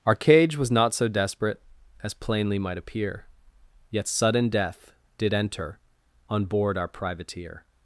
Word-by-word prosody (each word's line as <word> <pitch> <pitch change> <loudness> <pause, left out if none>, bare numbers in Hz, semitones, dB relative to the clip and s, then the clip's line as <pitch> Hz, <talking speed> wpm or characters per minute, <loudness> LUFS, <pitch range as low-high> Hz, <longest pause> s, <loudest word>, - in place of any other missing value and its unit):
Our 110 -1 +5
cage 155 +6 +7
was 135 -3 -1
not 115 -1 +4
so 120 0 +2
desperate 105 0 -2 0.4
As 105 -1 -5
plainly 105 -3 -2
might 95 -2 -4
appear; 100 +3 -7 0.7
Yet - - -3
sudden 120 +1 +3
death 100 -6 -3 0.3
did 105 -1 0
enter 105 0 -3 0.5
On 105 -1 -1
board 100 0 0
our 90 -1 -2
privateer. 90 -1 -10
105 Hz, 145 wpm, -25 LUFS, 95-115 Hz, 0.7 s, cage